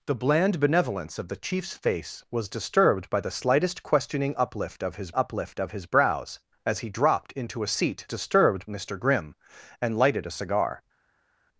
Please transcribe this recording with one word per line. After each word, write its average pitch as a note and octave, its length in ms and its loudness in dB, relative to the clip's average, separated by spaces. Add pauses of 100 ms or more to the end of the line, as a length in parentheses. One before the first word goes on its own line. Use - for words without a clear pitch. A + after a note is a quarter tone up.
The C#3 80 0
bland D#3 440 2
benevolence C#3 600 0
of F#2 80 -8
the G2 80 -4
chief's - 420 -6
face - 540 -2
was A2+ 180 -4
disturbed A#2 600 2
by G2+ 100 0
the F#2+ 80 -4
slightest D3+ 540 0
questioning C#3 520 0
uplift G2+ 460 -4
of F#2 140 -4
his F#2 180 -8
uplift A2+ 440 -2
of F#2+ 140 -4
his F2+ 160 -8
brows F2+ 560 0 (260)
as A2 140 0
he A2+ 80 -8
dropped A#2+ 420 2
into A#2+ 320 -6
a G2+ 100 -4
seat - 360 -2
disturbed A2+ 640 2
Mister G2+ 260 -8
Grimm, G2+ 400 0 (460)
and A2+ 160 -2
lighted B2 280 2
a - 60 -6
cigar. G2 520 -2 (760)